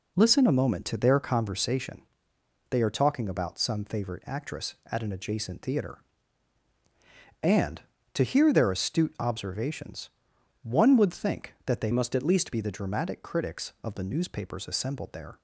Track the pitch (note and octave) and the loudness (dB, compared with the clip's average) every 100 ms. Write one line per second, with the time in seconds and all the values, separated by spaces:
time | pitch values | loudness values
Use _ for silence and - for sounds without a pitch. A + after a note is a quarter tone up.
0 | _ - A3+ - B3 B2+ C3 F2 - G#2+ | _ 4 4 6 6 6 4 0 -2 2
1 | B2+ C3+ - A#2+ G#2+ F#2+ - C3 - - | 4 4 4 0 0 -4 -2 -2 -4 -12
2 | _ _ _ _ _ _ _ B2+ A2 - | _ _ _ _ _ _ _ 2 2 4
3 | C#3+ C#3+ G#2 F#2 E2+ - - G#2+ G2+ G#2+ | 2 2 -4 -4 -6 -4 -4 -4 -4 -4
4 | G2 F2+ - C#3 - C#2 - - - A#2 | -4 -8 -8 -8 -8 -10 -10 -12 -6 -4
5 | A2 F#2+ - G#2+ - F2+ - C#3 G#2 - | -4 -6 -4 -6 -6 -8 -4 -4 -6 -12
6 | _ _ _ _ _ _ _ _ _ _ | _ _ _ _ _ _ _ _ _ _
7 | _ - - _ D#3+ G3+ D#2 D#2 _ _ | _ -20 -20 _ 2 2 2 -6 _ _
8 | _ - B2 C4+ D#4 F#3+ A2 F#2+ - - | _ 0 2 4 6 6 4 0 -2 0
9 | D#3+ - A#2+ A#2 G2 F#2 B2+ - - - | 0 0 -4 -4 -6 -4 -6 -6 -12 -14
10 | - _ _ _ _ _ A2+ B2 A#3 B3+ | -16 _ _ _ _ _ -2 4 6 6
11 | G3 - G#3 G2 - _ - A#2+ A2 A#2+ | 4 2 -4 -4 -10 _ -4 -2 0 0
12 | B2 C3 D3+ F#3 - A#2 G2+ F#2+ G2 G#2+ | 0 -2 2 0 0 -4 -4 -6 -4 -4
13 | F3+ - - E3 F#2+ - - _ A2+ G2 | -4 -8 -6 -4 -4 -8 -14 _ -10 -6
14 | F#2+ D#3 F3+ - F#2+ F2+ - - C3 C#3 | -4 -4 -4 -6 -8 -10 -8 -6 -6 -6
15 | - E2 D2+ - | -8 -10 -12 -14